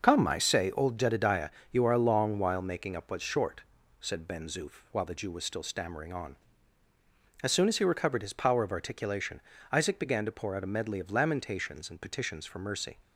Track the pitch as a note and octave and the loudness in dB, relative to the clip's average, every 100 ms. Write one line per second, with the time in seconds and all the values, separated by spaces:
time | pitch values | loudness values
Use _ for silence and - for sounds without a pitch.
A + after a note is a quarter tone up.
0 | - C#4+ F#2 D2 - A#2 F#2 - C3+ A2+ | 8 8 4 2 4 4 2 2 0 2
1 | B2 A2 G#2 F#2+ D2+ - - B2 A#2+ A#2+ | 2 4 2 2 -2 -10 -2 2 4 4
2 | A#2+ G#2+ G#2+ G#2 F#2 F#2 F#2 F2 G2 F2 | 4 4 2 0 0 0 -2 -6 -6 -8
3 | - F#2 - D3 G#2+ - - _ _ _ | -6 -6 -2 0 0 -4 -20 _ _ _
4 | - E2+ E2 E2+ D#2+ E2 D2+ - _ A2 | -8 -8 -6 -8 -8 -10 -10 -14 _ -4
5 | F2 E2+ G2 E2+ - F2+ - - E2+ D#2+ | -4 -6 -8 -6 -6 -6 -6 -6 -6 -8
6 | D#2 F2+ D#2 C2+ _ _ _ _ _ _ | -8 -10 -10 -14 _ _ _ _ _ _
7 | _ _ _ - C3 - G3 A3 F#3 D#3+ | _ _ _ -6 0 4 4 4 2 2
8 | D#3 A#2+ G2 - B2+ B2 G2+ F#2 - - | 0 0 -4 0 4 4 2 -2 -6 -6
9 | G#2+ G2+ - - - - - D3+ D#3+ F#3+ | -2 -2 -4 -10 -18 -20 0 2 2 -2
10 | C#3 A#2 G#2+ - G#2+ G2 F#2+ G#2+ A2 G2+ | 0 0 0 -4 -4 -4 -2 -2 -2 -4
11 | F2 A2 D#3 C#3+ - F#2+ - C#2+ - E2 | 0 2 2 0 -4 -6 -6 -10 -14 -12
12 | F2+ - C3 D#2+ - E2+ G2+ G2 - - | -10 -6 -6 -8 -10 -8 -6 -6 -8 -12
13 | _ | _